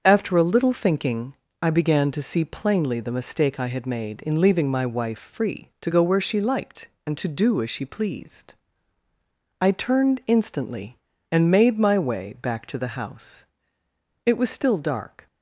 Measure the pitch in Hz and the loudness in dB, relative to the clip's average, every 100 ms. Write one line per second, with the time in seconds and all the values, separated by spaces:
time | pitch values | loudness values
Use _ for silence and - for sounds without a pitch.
0 | 190 196 - 175 170 226 254 247 190 151 | 6 4 4 2 4 4 2 0 0 0
1 | 139 117 123 - _ _ 165 160 151 151 | -2 -2 -6 -14 _ _ 0 2 2 2
2 | 143 143 - 170 156 - 208 196 143 120 | 2 -2 -4 -4 -4 -4 0 0 0 -2
3 | 113 123 - - 143 - 123 127 123 120 | -4 -6 -6 0 0 0 -4 -4 -4 -6
4 | 107 107 151 156 190 175 139 131 127 117 | -6 -8 -2 2 4 2 0 0 -2 -2
5 | 113 110 - - 220 - - _ - 170 | -4 -6 -14 -6 -4 -4 -14 _ 0 2
6 | 170 190 - 208 202 208 - - - _ | 4 2 0 -2 0 -2 -6 -18 -20 _
7 | - 147 170 147 226 180 113 - 135 - | -8 -6 -6 0 0 2 -2 -6 -8 -4
8 | 214 139 - - - - _ _ _ _ | -6 -6 -12 -20 -20 -20 _ _ _ _
9 | _ _ _ _ _ _ 190 196 - 262 | _ _ _ _ _ _ 0 0 0 2
10 | 269 262 - 233 208 - 123 117 101 - | 2 0 2 2 2 -6 -6 -8 -12 -16
11 | _ _ _ 165 165 185 240 214 208 202 | _ _ _ 2 4 6 4 4 2 2
12 | 117 104 98 - 123 117 - 123 123 127 | 0 -4 -8 -8 -6 -6 -8 -6 -6 -6
13 | 110 113 - - _ _ _ _ _ _ | -10 -12 -18 -20 _ _ _ _ _ _
14 | _ _ - 233 240 - 269 185 147 120 | _ _ -2 0 0 0 0 0 -2 -4
15 | - - _ _ | -6 -20 _ _